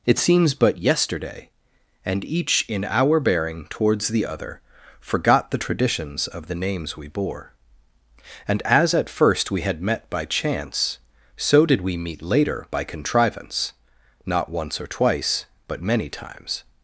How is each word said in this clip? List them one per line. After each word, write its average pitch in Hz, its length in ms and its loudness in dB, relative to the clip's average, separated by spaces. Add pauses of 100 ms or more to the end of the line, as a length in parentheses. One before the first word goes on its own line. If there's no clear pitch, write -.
It 123 120 6
seems 175 360 4
but - 240 4
yesterday! 85 720 -2 (560)
and 98 200 -2
each - 420 -2
in 101 160 -4
our 139 360 2
bearing 82 500 0
towards 107 380 0
the 107 180 0
other - 360 -10 (380)
forgot - 520 2
the 127 60 -2
traditions - 680 -2
of 82 200 -10
the 90 80 -4
names 90 420 -4
we 73 100 -12
bore. 87 460 -6 (960)
And 104 160 2
as 156 300 4
at 165 160 2
first - 420 2
we 95 100 0
had 82 200 -4
met 104 280 -4
by 82 160 -4
chance, - 760 -4 (360)
so 147 300 6
did 143 180 2
we 92 140 -2
meet 85 260 -6
later 87 480 0
by 71 140 -4
contrivance, - 920 -2 (520)
not 87 240 -2
once 80 300 -4
or 76 60 -8
twice, - 600 0 (220)
but 76 140 -6
many 92 280 -2
times. - 540 -12 (200)